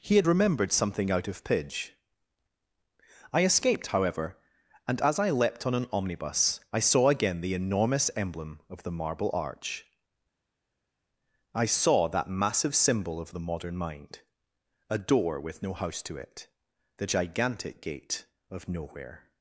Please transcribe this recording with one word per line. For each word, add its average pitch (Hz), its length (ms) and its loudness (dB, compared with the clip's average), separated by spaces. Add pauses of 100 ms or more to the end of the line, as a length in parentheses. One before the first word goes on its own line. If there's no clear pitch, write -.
He 208 120 4
had 190 120 8
remembered 170 460 4
something 98 400 2
out 90 160 2
of 98 160 -8
Pidge. - 520 -2 (1400)
I 165 100 4
escaped, 202 440 2
however, 90 500 0 (500)
and 127 140 -2
as 151 180 2
I 202 120 2
leapt 120 360 0
on 123 80 0
an 123 160 -2
omnibus 90 720 -2 (100)
I 110 80 0
saw 127 300 4
again 98 320 2
the 92 120 -2
enormous 98 640 0
emblem 80 540 -6
of 90 140 -14
the 90 100 -6
Marble 82 400 -2
Arch. - 540 -6 (1700)
I 117 140 2
saw 107 420 4
that 85 220 -2
massive 104 440 0
symbol 85 460 0
of 82 100 -10
the 85 160 -6
modern 85 300 -4
mind: 78 440 -8 (680)
a 107 80 -2
door 95 420 2
with 78 220 -10
no 95 140 -6
house - 300 -6
to 82 120 -10
it; - 320 -14 (480)
the 101 100 -4
gigantic 98 800 -2
gate - 460 -8 (240)
of 92 180 -10
Nowhere. 73 600 -10 (100)